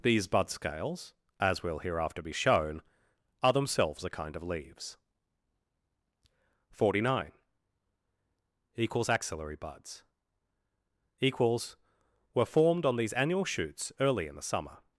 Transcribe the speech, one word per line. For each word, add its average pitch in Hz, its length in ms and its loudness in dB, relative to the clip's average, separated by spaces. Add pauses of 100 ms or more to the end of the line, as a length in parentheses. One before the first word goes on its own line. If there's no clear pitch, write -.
These 113 220 4
bud 95 240 2
scales, 90 640 -6 (260)
as 95 220 2
will 82 180 -4
hereafter 82 440 -4
be 78 80 -10
shown, 80 500 2 (640)
are 127 100 6
themselves 117 500 0
a 90 60 -6
kind 78 260 -8
of 80 80 -8
leaves. 82 540 -8 (1700)
Forty 101 300 2
nine. 113 320 -2 (1400)
equals 113 340 -2
Axillary 78 480 -4
Buds - 460 -14 (1160)
equals 120 580 0 (560)
were 120 140 4
formed 165 360 4
on 135 120 2
these 117 180 0
annual 165 320 0
shoots - 540 -6
early 131 260 2
in 73 120 -12
the 76 60 -12
summer. - 380 -6 (180)